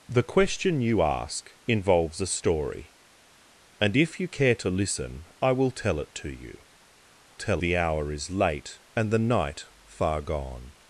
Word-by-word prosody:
"The 125 -1 +3
question 190 -2 +2
you 115 -3 +3
ask - - -2 0.2
involves 90 -8 +3
a 95 - -2
story, - - -2 0.8
and 105 -1 +3
if 160 +6 +3
you 185 - -2
care 135 -7 +4
to 100 - -3
listen 85 -8 -3 0.2
I 130 - +5
will 130 0 +2
tell 100 -9 -2
it - - -8
to 80 - -8
you, 65 -2 -15 0.7
tell - - -2
the 90 0 +1
hour 80 -3 0
is 75 +3 -6
late 90 -6 -1 0.2
and 110 -2 +1
the 115 - +4
night 115 -11 0 0.2
far 75 -1 -2
gone." 65 -5 -8
95 Hz, 160 wpm, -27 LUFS, 75-120 Hz, 0.8 s, I